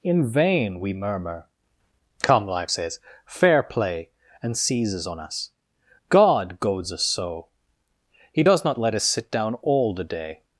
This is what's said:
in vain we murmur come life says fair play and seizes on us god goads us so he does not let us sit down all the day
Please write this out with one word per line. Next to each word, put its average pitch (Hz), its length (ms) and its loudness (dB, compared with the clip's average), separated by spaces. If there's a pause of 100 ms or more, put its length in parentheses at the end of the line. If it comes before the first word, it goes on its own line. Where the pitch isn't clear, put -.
in 175 240 2
vain 127 520 0
we 98 140 -4
murmur 92 520 -6 (760)
come 110 240 4
life 90 240 -4
says - 320 -6 (260)
fair 165 360 4
play 90 480 -4 (320)
and 117 140 -4
seizes 104 500 -2
on 85 120 -8
us - 320 -12 (600)
god 131 500 4
goads 92 320 -2
us 82 120 -6
so 85 440 -6 (840)
he 156 120 0
does 175 220 4
not 139 140 0
let 113 160 0
us 104 100 -2
sit - 260 -4
down 110 320 -2
all 131 320 0
the 90 100 -6
day 80 380 -10 (180)